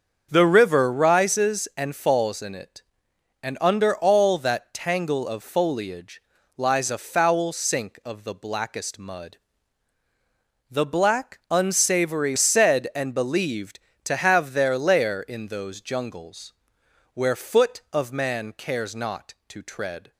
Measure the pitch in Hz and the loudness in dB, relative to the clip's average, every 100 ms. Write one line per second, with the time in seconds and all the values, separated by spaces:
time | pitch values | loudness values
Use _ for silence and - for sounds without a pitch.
0 | _ _ _ 156 175 196 233 151 127 127 | _ _ _ 4 8 8 8 4 2 4
1 | 156 175 196 214 208 208 - - 143 - | 4 4 2 0 -2 -2 -8 -6 -8 -4
2 | 156 131 107 104 104 95 - - _ _ | 0 2 0 -4 -12 -12 -16 -20 _ _
3 | _ _ _ _ 131 135 170 208 214 - | _ _ _ _ -10 0 2 4 0 2
4 | 180 208 196 180 127 120 _ - 175 180 | 4 6 4 2 0 -2 _ -10 -4 -4
5 | 165 139 120 110 - 180 170 127 101 87 | -2 -2 -2 -8 -4 -2 0 -2 -6 -10
6 | 87 - _ _ _ - 127 135 120 117 | -14 -20 _ _ _ -4 0 0 -2 -8
7 | - 175 170 170 170 165 - 143 104 - | -4 2 2 2 -2 -4 -4 -4 -6 -14
8 | 123 107 107 95 110 107 113 107 - - | -14 -12 -10 -10 -8 -6 -6 -8 -10 -12
9 | 98 90 85 _ _ _ _ _ _ _ | -14 -14 -14 _ _ _ _ _ _ _
10 | _ _ _ _ _ _ _ 127 147 160 | _ _ _ _ _ _ _ -2 -2 2
11 | 196 240 - - _ 170 190 185 - 180 | 2 2 -6 -20 _ 0 2 0 2 2
12 | 170 156 143 131 - 226 202 131 123 143 | 0 -2 -2 0 2 4 4 4 -2 -6
13 | 135 127 123 175 175 110 98 - _ _ | -4 -4 -2 -2 -2 -6 -10 -16 _ _
14 | - 135 185 185 143 135 135 131 151 180 | -6 0 4 4 2 0 2 2 2 2
15 | 110 98 - 120 107 104 98 95 - 127 | 2 -4 -8 -10 -8 -8 -8 -12 -6 -6
16 | 120 92 82 - - _ _ _ _ _ | -6 -12 -18 -18 -20 _ _ _ _ _
17 | _ - 127 123 - 226 247 - _ 151 | _ -2 -2 -2 2 2 2 -2 _ -4
18 | 123 135 135 120 107 - - 127 107 110 | -4 -4 -4 -4 -8 -12 -6 -4 -4 -6
19 | 117 98 - - _ 104 - - 98 85 | -8 -8 -14 -20 _ -18 -16 -10 -8 -10
20 | 95 | _